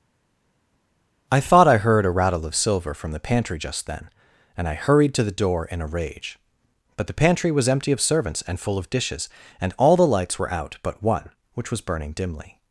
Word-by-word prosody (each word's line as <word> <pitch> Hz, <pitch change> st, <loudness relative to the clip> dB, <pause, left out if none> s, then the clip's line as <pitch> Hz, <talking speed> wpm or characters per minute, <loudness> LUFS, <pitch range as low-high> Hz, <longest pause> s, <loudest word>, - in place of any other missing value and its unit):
I 130 Hz, -, +4 dB
thought 175 Hz, +5 st, +8 dB
I -, -, +8 dB
heard 110 Hz, -1 st, +3 dB
a -, -, +2 dB
rattle 90 Hz, -2 st, 0 dB
of 80 Hz, -, -10 dB
silver 90 Hz, -9 st, 0 dB
from 80 Hz, +1 st, -10 dB
the 75 Hz, -, -8 dB
pantry 120 Hz, -8 st, -2 dB
just -, -, -6 dB
then, -, -, -11 dB, 0.5 s
and 90 Hz, -, -5 dB
I 80 Hz, -, -3 dB
hurried 145 Hz, -, +3 dB
to 130 Hz, -, +2 dB
the 105 Hz, -, -2 dB
door 90 Hz, -4 st, -2 dB
in 85 Hz, -2 st, -8 dB
a -, -, -7 dB
rage. 85 Hz, +1 st, -8 dB, 0.6 s
But -, -, -5 dB
the -, -, -9 dB
pantry 170 Hz, +2 st, +2 dB
was 140 Hz, -4 st, +2 dB
empty 135 Hz, +2 st, +1 dB
of 140 Hz, -, -1 dB
servants 160 Hz, +1 st, +1 dB
and 90 Hz, +2 st, -6 dB
full 100 Hz, -1 st, -4 dB
of 90 Hz, -, -8 dB
dishes, 130 Hz, -1 st, -3 dB, 0.3 s
and 95 Hz, 0 st, -4 dB
all 155 Hz, +8 st, +6 dB
the 180 Hz, -, +7 dB
lights 90 Hz, -, -1 dB
were -, -, -4 dB
out -, -, -7 dB
but -, -, -7 dB
one, -, -, -1 dB, 0.2 s
which 120 Hz, 0 st, -8 dB
was 115 Hz, -4 st, -4 dB
burning 80 Hz, -5 st, -7 dB
dimly. 85 Hz, -3 st, -9 dB
100 Hz, 215 wpm, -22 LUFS, 85-135 Hz, 0.6 s, thought